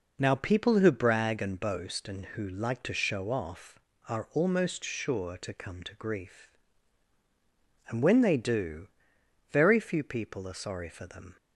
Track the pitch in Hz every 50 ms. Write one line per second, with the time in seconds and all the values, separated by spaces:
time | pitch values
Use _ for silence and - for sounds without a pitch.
0 | _ _ _ - 135 135 135 - - - 202 214 - 240 226 202 190 185 131 -
1 | 120 117 113 110 113 113 113 104 107 98 95 90 - 107 95 87 87 95 - -
2 | _ - 98 95 92 - - 117 104 95 90 98 110 120 131 - - - 95 -
3 | - - 107 98 95 104 127 135 92 82 87 - - - - - _ _ _ _
4 | _ - 117 113 107 _ - 151 170 185 180 180 185 170 - - - - - -
5 | - - 131 104 90 85 87 - - - 101 - - 95 87 90 87 - 104 _
6 | - 110 110 98 87 - - - - _ _ _ _ _ _ _ _ _ _ _
7 | _ _ _ _ _ _ _ _ _ _ _ _ _ _ _ _ _ - 113 117
8 | 123 170 226 262 247 202 160 123 104 123 117 107 95 80 76 78 98 - _ _
9 | _ _ _ _ _ _ _ _ _ _ - 143 151 190 226 226 - - - 156
10 | 139 _ - 120 104 - - 101 95 92 92 - - 110 95 90 85 82 - -
11 | 95 90 - 95 95 90 87 _ _ _ _